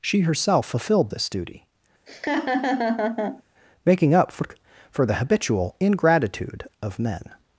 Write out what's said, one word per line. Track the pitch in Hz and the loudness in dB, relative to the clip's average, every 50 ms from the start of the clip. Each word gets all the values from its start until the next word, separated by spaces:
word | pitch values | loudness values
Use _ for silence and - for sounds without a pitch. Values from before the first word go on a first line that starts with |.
She | - - - 208 | -4 0 0 2
Herself | 180 165 156 - - 208 190 143 117 | 2 2 0 0 0 2 2 2 0
fulfilled | - - 123 - - 214 202 139 104 | 0 -4 -6 0 2 2 2 2 0
this | - - - - | -4 -8 -8 -6
duty, | - 95 85 - - - _ _ _ _ _ _ _ _ _ - - - - 302 294 320 294 269 254 269 269 262 233 233 233 226 226 226 214 220 226 - 214 196 - - _ _ _ _ _ _ _ _ _ | -4 -6 -6 -8 -12 -20 _ _ _ _ _ _ _ _ _ -20 -20 -10 -6 -4 -4 -2 -2 -2 -2 -2 0 -2 -2 0 0 -2 0 0 -2 -2 -2 -2 -4 -4 -6 -10 _ _ _ _ _ _ _ _ _
making | 175 185 180 165 143 | 2 4 4 4 4
up | 156 185 147 - | 6 4 4 2
for | - - 147 - - _ _ _ _ - - _ | -2 -8 -8 -8 -8 _ _ _ _ -20 -20 _
for | _ - 131 | _ 0 0
the | 107 104 | 0 0
habitual | 92 123 131 208 - - - 117 95 87 - - _ | -2 0 0 0 0 2 0 0 0 0 -2 -2 _
ingratitude | 185 202 208 170 - 160 165 160 127 98 - - - - - - - - _ _ | 0 0 2 2 4 4 4 4 2 -2 -4 -8 -10 -10 -10 -14 -16 -18 _ _
of | - 104 92 - | -10 -8 -6 -4
men. | 117 113 95 - - - - _ _ _ _ | -4 -4 -4 -6 -10 -16 -20 _ _ _ _